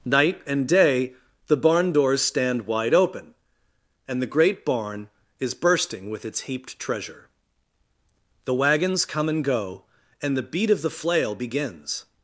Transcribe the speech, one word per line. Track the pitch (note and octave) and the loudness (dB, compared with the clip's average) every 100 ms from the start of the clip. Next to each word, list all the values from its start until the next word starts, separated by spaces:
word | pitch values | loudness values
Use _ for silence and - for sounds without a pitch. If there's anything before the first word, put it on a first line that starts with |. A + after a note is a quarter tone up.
Night | B2 C#3 D#3 F#3+ - | 2 2 2 0 -4
and | C#3 C3+ | -4 2
day | F#3 E3 B2+ B2+ - _ _ - | 4 4 4 -2 -8 _ _ -2
the | C#3+ | 2
barn | D#3+ E3 F3+ | 4 4 2
doors | D3 C3+ C3+ | 2 2 2
stand | - C3+ B2+ B2 G2+ | 0 0 0 -2 -2
wide | A2 A#2 | -2 2
open, | E3 F#3 G#2 E2 _ _ _ _ _ _ _ - | 4 2 -2 -16 _ _ _ _ _ _ _ -8
and | B2+ | -4
the | B2 | -2
great | D3 F3 G3 | 4 2 2
barn | - B2 G#2 G#2 G#2 _ _ _ | -2 -2 -4 -8 -14 _ _ _
is | B2+ | -6
bursting | - F3 F3 - G2 G2+ | 0 2 2 -2 -8 -8
with | G#2+ | -8
its | A2 - | -8 -8
heaped | - C3 B2+ - | -8 -10 -10 -10
treasure. | - A2+ - - _ _ _ _ _ _ _ _ _ _ _ _ - | -6 -4 -6 -16 _ _ _ _ _ _ _ _ _ _ _ _ -4
The | |
wagons | B2+ C#3 D3+ F#3 F#3 | 0 2 2 0 -2
come | - D#3 D#3 | -2 -2 -2
and | D#3 | -2
go, | C#3+ A#2+ F#2+ F#2 _ _ _ _ | 0 -2 -4 -10 _ _ _ _
and | C#3+ C3 | -4 -4
the | |
beat | G#2+ D#3+ G#3+ | -4 -2 0
of | F#3 | 2
the | D3+ | 0
flail | - E3 E3+ A#2 G#2 | -4 -2 0 0 -4
begins. | A#2+ C3 C#3 E2 D2 - - _ | -4 -4 -4 -8 -10 -10 -12 _